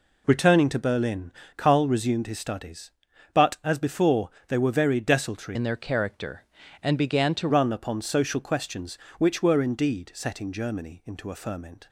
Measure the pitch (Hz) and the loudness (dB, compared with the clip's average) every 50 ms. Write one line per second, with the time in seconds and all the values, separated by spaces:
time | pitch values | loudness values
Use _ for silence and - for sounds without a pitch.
0 | _ _ _ _ _ - 131 - - 175 175 170 151 135 - 123 110 127 123 123 | _ _ _ _ _ 2 2 6 6 6 6 6 6 4 0 -2 -2 0 0 0
1 | 120 117 104 95 90 85 _ - - - _ - - 151 143 147 151 139 127 113 | 0 -2 -2 -4 -8 -12 _ -20 -20 -20 _ 0 4 4 6 6 4 2 0 0
2 | 107 123 120 117 113 107 110 - - - 104 95 - 82 80 - - - _ _ | 2 0 0 0 -2 -6 -8 -8 -8 -8 -8 -8 -10 -14 -16 -18 -20 -20 _ _
3 | _ _ _ _ - _ _ 156 151 - - _ - 151 156 143 151 139 - - | _ _ _ _ -20 _ _ 4 4 4 2 _ -2 -2 -2 0 -2 -4 0 2
4 | 180 170 135 113 98 - _ - _ _ 135 123 127 131 117 156 151 143 131 123 | 4 4 4 2 0 -4 _ -20 _ _ 0 0 0 2 2 2 2 2 2 0
5 | 110 - 143 131 - - 107 - - - 95 113 120 117 117 - - - 139 117 | 2 2 2 2 2 -6 -10 -10 -10 -8 -4 -4 -2 -2 -4 -6 -4 -2 -2 0
6 | 104 98 _ _ - 71 64 - _ _ _ - - - - - - 147 147 135 | 0 -2 _ _ -12 -12 -12 -14 _ _ _ -20 -20 -20 -20 -6 -2 -2 0 0
7 | 147 127 143 139 135 147 165 - - 151 147 147 135 120 113 104 - - 113 107 | 0 0 2 0 0 0 0 -2 -2 2 2 2 2 2 -2 -4 -4 -6 -6 -6
8 | - - - 147 139 - - 131 - - 156 147 - - - 101 90 87 - _ | -6 -2 0 0 0 0 -2 -6 -2 -2 -4 -4 -4 -8 -10 -10 -10 -12 -14 _
9 | - - - - 160 175 170 - - 170 160 143 135 123 120 117 147 147 123 92 | -20 -20 -4 0 0 0 0 2 2 4 4 4 2 0 0 0 0 -2 -2 -4
10 | - - - - - 123 104 - 107 98 92 104 117 120 110 92 82 80 85 90 | -8 -14 -16 -10 -8 -8 -8 -6 -8 -8 -6 -6 -6 -4 -6 -6 -8 -10 -14 -16
11 | _ - 101 95 - 98 92 - - 113 101 90 85 82 85 - - _ | _ -14 -14 -12 -10 -12 -12 -10 -8 -8 -8 -8 -12 -14 -18 -20 -20 _